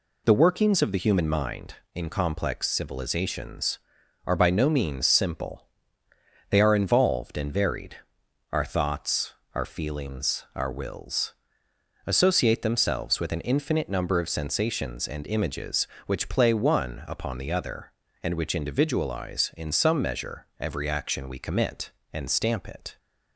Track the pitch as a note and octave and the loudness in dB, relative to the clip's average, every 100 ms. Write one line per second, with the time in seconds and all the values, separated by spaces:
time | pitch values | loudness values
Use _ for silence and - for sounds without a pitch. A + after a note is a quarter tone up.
0 | _ _ - G#2+ E3+ - G#3+ G3 A#2+ F#2 | _ _ 4 8 6 6 2 4 2 2
1 | A2 F#2+ D#2 D#2 B1+ G1+ G1+ - _ F2 | 4 4 4 0 -2 -6 -12 -18 _ -6
2 | E2 - E2+ D2+ D2+ - - - C#2+ C2 | -4 0 0 0 -2 -2 -4 -4 -4 -4
3 | B1+ E2+ F#2 - A1+ G#1 - - _ _ | -4 -2 -2 -4 -8 -6 -6 -6 _ _
4 | _ _ - F2 F2+ F#2 C#3 D3+ E2 C2+ | _ _ -2 4 4 6 4 2 0 -2
5 | - - F2+ D#2+ - - _ _ _ _ | 0 2 0 -2 -8 -10 _ _ _ _
6 | _ _ _ _ _ G2+ G#2+ G#2 G2 A#2+ | _ _ _ _ _ 4 6 6 4 4
7 | A2+ B1+ - - D2 D#2+ G2 A1 - - | 4 0 -4 -4 -2 0 0 -2 -8 -16
8 | _ _ _ _ _ D2+ D2 E2 D2 D2 | _ _ _ _ _ -2 0 0 0 -2
9 | - - - _ _ - B1+ - D2+ D2 | -4 -4 -4 _ _ -6 -6 -4 -4 -4
10 | C#2 C2+ C2 - - - C2+ B1+ A#1+ G1+ | -6 -4 -4 -6 -10 -6 -4 -4 -8 -8
11 | G1+ - - _ _ _ _ _ _ _ | -8 -6 -6 _ _ _ _ _ _ _
12 | - - F#3 - A#2 A2+ A2 A#2 - B1 | -2 2 4 4 4 2 0 0 0 0
13 | A1+ - E2 E2+ - C#3 - D#3 - F#2+ | -2 -2 -2 -2 0 -2 0 -2 0 -2
14 | F2+ F2 E2 - C#2+ - A2 - C2 A#1+ | 2 0 0 -2 -2 -2 -2 -2 -6 -4
15 | - D2 D2 G#2+ F2 C2+ G1+ - - - | -6 -6 -2 0 0 -2 -4 -4 -4 -8
16 | - G2 - - A#2+ A2+ B2 C#3+ B1+ A1+ | -4 -2 0 4 4 4 2 2 0 -6
17 | - D2+ C#2+ B1+ C#2 F2 C2 - - _ | -8 -6 -6 -4 -2 -2 -2 -10 -12 _
18 | _ _ F2 E2 D#2 E2 C#2+ D2 D#3 A2 | _ _ -4 -2 0 -2 0 0 2 2
19 | C#2+ A#1 A1 G#1 - - D#2+ - D#3 D#3+ | -2 -4 -8 -6 -6 -4 -4 0 2 2
20 | D2+ A#1+ - - _ _ D#2 D2 D2 D2 | 0 -2 -8 -12 _ _ -6 -4 -2 -4
21 | - - C2+ C2+ - F#2 A2+ - - _ | -4 -6 -6 -8 -4 -2 -2 -4 -14 _
22 | _ D#2+ C#2 - A2+ A2+ - - - - | _ -8 -4 -2 0 -2 -6 -14 -16 -18
23 | _ _ _ | _ _ _